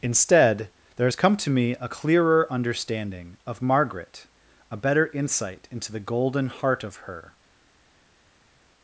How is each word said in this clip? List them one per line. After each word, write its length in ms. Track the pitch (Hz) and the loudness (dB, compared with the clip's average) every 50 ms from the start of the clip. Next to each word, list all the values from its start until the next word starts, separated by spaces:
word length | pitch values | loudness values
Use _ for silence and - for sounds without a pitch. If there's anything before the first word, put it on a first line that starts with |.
| - | -2
"Instead, 680 | 120 120 - - - 180 165 139 113 107 101 107 - _ _ _ _ _ | 0 0 0 4 6 6 6 8 6 4 0 -6 -12 _ _ _ _ _
there 140 | - 123 | 0 0
has 100 | 127 120 | 0 2
come 220 | - - 196 208 202 | 2 2 2 2 2
to 100 | - 143 | 0 0
me 260 | 135 127 120 120 123 - | 0 2 0 0 -2 -6
a 80 | 123 | -8
clearer 680 | 120 - - - 151 160 175 170 165 160 160 160 - | -10 -10 -6 0 2 2 4 4 4 4 2 2 0
understanding 840 | 135 123 120 120 117 - - - 113 110 107 101 92 90 87 87 92 _ _ | -2 -2 -2 -2 -4 -4 -4 -4 -4 -4 -4 -8 -10 -12 -14 -16 -20 _ _
of 160 | 127 117 - | -12 -8 -4
Margaret, 640 | 127 127 131 143 151 120 98 90 82 _ - - - _ _ _ _ _ _ _ _ _ | 0 2 4 4 2 0 -4 -12 -12 _ -20 -20 -20 _ _ _ _ _ _ _ _ _
a 40 | 117 | -10
better 320 | 107 117 139 143 151 160 147 - | -2 0 2 4 4 2 2 -2
insight 540 | 139 143 135 - - 110 95 92 - - _ | -4 -4 -2 -4 -4 -4 -6 -10 -14 -16 _
into 220 | 131 117 - - | -12 -10 -10 -8
the 80 | 107 110 | -10 -10
golden 480 | 101 104 117 120 127 131 127 139 135 | -6 -4 -2 -2 0 0 0 -2 -4
heart 340 | 123 - - - 135 127 - | -4 -6 -2 0 0 0 -2
of 140 | - 101 87 - - | -4 -12 -14 -14 -14
her. 280 | - 90 82 - - _ _ _ _ _ _ _ _ _ _ _ _ _ _ _ _ _ _ _ _ _ _ _ _ _ _ _ _ _ _ | -14 -14 -14 -16 -20 _ _ _ _ _ _ _ _ _ _ _ _ _ _ _ _ _ _ _ _ _ _ _ _ _ _ _ _ _ _